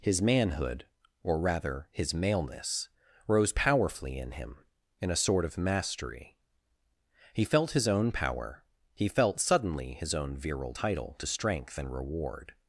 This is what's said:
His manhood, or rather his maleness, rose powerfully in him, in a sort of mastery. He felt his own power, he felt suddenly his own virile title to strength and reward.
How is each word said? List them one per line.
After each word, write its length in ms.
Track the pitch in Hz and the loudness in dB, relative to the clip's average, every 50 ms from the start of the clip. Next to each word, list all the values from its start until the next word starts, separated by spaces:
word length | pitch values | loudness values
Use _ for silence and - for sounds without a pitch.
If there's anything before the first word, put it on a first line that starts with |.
His 200 | - 104 95 87 | 2 2 2 4
manhood, 640 | 98 117 127 131 113 92 76 71 69 62 62 64 - _ _ _ _ _ _ _ - | 4 4 4 4 4 2 2 0 -2 -2 -4 -8 -12 _ _ _ _ _ _ _ -2
or 160 | 90 80 80 | 0 0 2
rather 480 | 85 92 85 82 - 76 65 69 76 _ | 2 2 0 0 -2 -4 -4 -4 -10 _
his 220 | _ - 85 - 82 | _ -4 -2 -2 0
maleness, 760 | 82 90 101 104 92 78 65 62 60 - - - - - - _ _ _ _ _ _ - | 0 2 2 2 2 0 -2 -6 -8 -6 -4 -4 -4 -6 -8 _ _ _ _ _ _ 0
rose 240 | - 107 107 107 101 | 2 4 4 4 4
powerfully 680 | - - - 135 143 135 101 80 - - 67 65 65 | 2 2 2 4 4 4 4 2 0 -6 -8 -8 -6
in 140 | 65 64 62 | -6 -8 -8
him, 260 | 64 65 60 58 60 - _ _ _ _ _ _ _ _ | -8 -10 -10 -12 -12 -16 _ _ _ _ _ _ _ _
in 120 | - 92 | -2 0
a 40 | 87 | 0
sort 300 | - - - 98 92 82 | 2 2 4 4 2 2
of 120 | 80 - | 0 -2
mastery. 800 | - 87 92 98 98 - - - - - 62 58 62 - - _ _ _ _ _ _ _ _ _ _ _ _ _ _ _ _ _ _ - - _ | -2 0 0 0 0 -2 -4 -6 -8 -8 -10 -10 -12 -16 -20 _ _ _ _ _ _ _ _ _ _ _ _ _ _ _ _ _ _ -20 -6 _
He 120 | - 107 | 0 2
felt 260 | - - 151 165 156 | 4 4 4 4 4
his 160 | - 147 113 | 0 2 4
own 240 | 110 101 101 110 120 | 4 4 4 4 2
power, 520 | - - - 65 62 62 58 55 - - _ _ _ _ _ _ _ | 0 0 -2 -2 -2 -4 -6 -8 -12 -14 _ _ _ _ _ _ _
he 120 | - 104 | -2 -2
felt 320 | 101 - - 123 104 95 - | 0 4 4 4 4 2 0
suddenly 540 | - - 180 165 113 90 78 69 64 64 65 | 2 4 4 4 4 0 -2 -2 -4 -6 -8
his 200 | - - 78 - | -8 -4 -2 -2
own 240 | 78 71 69 69 | -2 -2 -4 -6
virile 360 | 67 71 80 73 67 67 62 | -6 -4 -4 -4 -4 -4 -6
title 460 | 62 - - 107 98 73 58 - - - | -6 -4 -2 -2 -2 -2 -4 -8 -10 -10
to 80 | - | -6
strength 540 | - - - - 110 92 73 64 - - | -6 -6 -2 0 -2 -2 -2 -4 -8 -8
and 160 | - 69 65 64 | -8 -6 -6 -6
reward. 600 | 64 65 69 76 82 76 65 50 - - - - _ _ | -6 -6 -4 -4 -4 -4 -4 -6 -10 -16 -18 -20 _ _